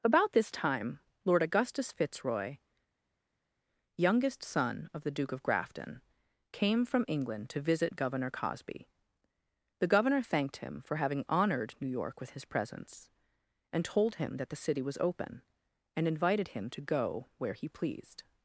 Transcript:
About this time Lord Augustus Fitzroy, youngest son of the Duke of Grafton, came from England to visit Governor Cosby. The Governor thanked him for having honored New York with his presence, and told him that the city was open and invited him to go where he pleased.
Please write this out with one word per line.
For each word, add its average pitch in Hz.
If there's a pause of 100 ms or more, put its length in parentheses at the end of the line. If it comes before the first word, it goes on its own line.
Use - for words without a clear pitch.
About 330
this -
time 131 (260)
Lord 175
Augustus 226
Fitzroy, 123 (1400)
youngest 233
son 127
of 147
the 147
Duke 143
of 131
Grafton, - (500)
came 220
from 240
England 123
to 147
visit 160
Governor 131
Cosby. - (920)
The 180
Governor 240
thanked 143
him -
for -
having 139
honored 160
New 139
York 123
with 123
his 135
presence, - (600)
and 165
told 214
him -
that 135
the 147
city 147
was 135
open - (560)
and 160
invited 175
him 104
to -
go 120
where 202
he -
pleased. - (220)